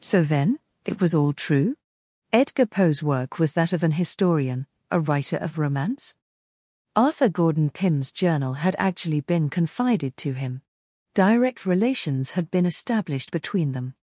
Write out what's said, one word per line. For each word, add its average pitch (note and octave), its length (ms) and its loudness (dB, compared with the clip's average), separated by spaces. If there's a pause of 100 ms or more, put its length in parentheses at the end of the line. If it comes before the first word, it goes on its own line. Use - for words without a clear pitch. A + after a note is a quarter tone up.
So F3+ 220 2
then D3+ 340 2 (260)
it - 160 -6
was E3+ 160 2
all D3 200 2
true? D#3 420 0 (560)
Edgar A#3+ 340 2
Poe's E3+ 380 0
work C3 340 -2
was D#3+ 140 0
that E3+ 200 0
of E3+ 120 -2
an D#3+ 80 2
historian, D3 720 0 (240)
a F3+ 80 0
writer D3 380 0
of D#3 220 -6
romance? D3 560 -4 (840)
Arthur C4+ 320 2
Gordon D#3 420 2
Pym's D3+ 420 -2
journal C#3+ 420 0
had E3 240 -2
actually F3 420 -2
been D#3+ 300 0
confided D3+ 680 -2
to C#3 140 -6
him! C3 300 -6 (520)
Direct A#3 520 2
relations F3+ 680 0
had F3 180 -4
been F3+ 160 2
established F3 680 -4
between D#3 400 -2
them! B2+ 240 -8 (220)